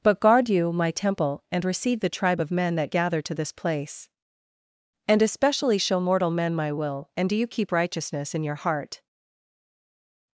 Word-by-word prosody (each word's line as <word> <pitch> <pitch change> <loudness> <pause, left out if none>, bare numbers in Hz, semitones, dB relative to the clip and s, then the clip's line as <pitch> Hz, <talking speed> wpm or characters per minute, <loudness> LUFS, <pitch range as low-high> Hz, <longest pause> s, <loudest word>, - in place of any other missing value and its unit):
But 210 -3 +5
guard 235 +3 +6
you 170 -4 +2
my 170 -1 +1
temple 165 -6 -2
and 180 0 -1
receive 185 +7 -1
the 185 - 0
tribe 180 -2 0
of 160 - -2
men 175 -1 0
that 150 -3 -2
gather 170 -2 +1
to 165 - -6
this 155 -1 -4
place, 150 -4 -5 1.0
and 215 +1 +6
especially 265 0 +2
show 185 0 +2
mortal 180 -1 +1
men 170 0 -1
my 155 -2 -2
will, 145 -2 -5
and 185 +1 +1
do 205 - -1
you 235 +3 +1
keep 215 -6 -4
righteousness 165 -4 -2
in 160 - -2
your 145 -1 -4
heart. 150 -3 -4
175 Hz, 180 wpm, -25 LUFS, 155-195 Hz, 1.0 s, guard